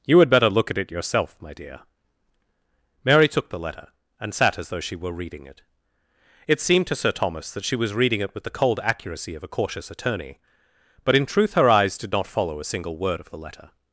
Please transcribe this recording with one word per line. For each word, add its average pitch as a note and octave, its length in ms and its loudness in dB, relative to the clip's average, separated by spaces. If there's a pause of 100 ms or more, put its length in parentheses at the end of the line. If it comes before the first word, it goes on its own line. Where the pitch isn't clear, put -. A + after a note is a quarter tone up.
"You D3 140 8
had D#3 120 8
better A#2+ 180 6
look G#2 220 2
at - 80 -2
it F#2+ 100 -6
yourself, E2+ 500 -2
my D2+ 140 -14
dear." C2+ 280 -14 (1200)
Mary D3 220 6
took - 220 -4
the F#2 100 -8
letter, E2 300 -10 (300)
and G#2+ 140 -10
sat A2 240 2
as E2+ 120 -10
though F2+ 100 -6
she - 160 -8
were F2 160 -8
reading E2 340 -12
it. C#2 160 -20 (840)
It D3+ 120 2
seemed F3+ 280 2
to D3 80 -4
Sir A2+ 160 0
Thomas E2 400 -4
that - 140 -10
she - 100 -2
was A2+ 180 -2
reading A2+ 280 0
it G2 120 -6
with G#2 100 -12
the - 60 -8
cold B2 320 0
accuracy F#2 540 -6
of D2+ 80 -12
a F2+ 100 -16
cautious - 380 -6
attorney; F2 480 -8 (640)
but C3 120 2
in C#3+ 100 4
truth G3+ 280 0
her C#3+ 160 6
eyes G2+ 280 4
did G#2 140 -8
not G2 160 -2
follow E2 320 -2
a D2+ 60 -10
single E2+ 320 -6
word F2 240 -2
of E2+ 120 -16
the E2 80 -12
letter. D#2 320 -16 (220)